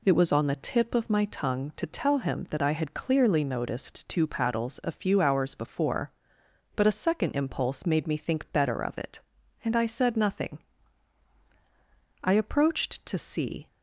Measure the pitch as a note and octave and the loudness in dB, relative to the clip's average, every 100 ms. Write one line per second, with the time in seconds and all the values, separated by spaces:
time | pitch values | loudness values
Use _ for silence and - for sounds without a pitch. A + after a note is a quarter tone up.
0 | - F3 F3 D3+ D3 C#3 - A#3+ A#3 A#3+ | 4 4 4 4 2 -2 0 0 2 -2
1 | A3+ G#3 G#3 - C#3 B2+ C#3+ - - - | 0 0 0 -2 -2 -2 -4 -6 -8 -2
2 | C#4 C#4+ F3 C3 - - C#3+ D3+ D#3+ - | 0 2 0 -4 -4 -2 0 0 -4 -6
3 | - C4+ A#3+ D#3+ C#3 B2+ B2 A#2+ - - | 0 4 4 4 0 -2 -2 -4 -6 -8
4 | - - D#3 - B2 A2+ B2 - - - | -4 0 0 0 0 0 -4 -4 -8 -4
5 | F#3 G3 D3+ C#3 C3 - A#2+ - D3+ - | 0 2 4 2 -2 -6 -10 -2 0 0
6 | - _ _ _ _ _ _ - G#3 - | -4 _ _ _ _ _ _ 2 2 2
7 | - E4 D#3+ C3+ C3+ - B2+ C#3 F3 D#3+ | -2 0 -2 0 -4 -2 -2 0 2 2
8 | D#3+ D3+ - D#3 - D#3 C#3 A2+ - - | 0 -4 -2 -4 -2 0 2 0 -4 -6
9 | - - _ _ _ _ A3+ A#3 A#3 - | -10 -12 _ _ _ _ 0 0 0 2
10 | B3 A3 G#3 - - - _ _ _ _ | 0 2 0 0 -8 -8 _ _ _ _
11 | _ _ _ _ _ _ _ _ _ _ | _ _ _ _ _ _ _ _ _ _
12 | _ _ F#3+ G#3 G#3+ D4 D#4 - - - | _ _ 2 2 2 2 2 2 -4 -4
13 | - F#3 - - C#3 - - _ | -4 -6 -4 -4 -4 -6 -12 _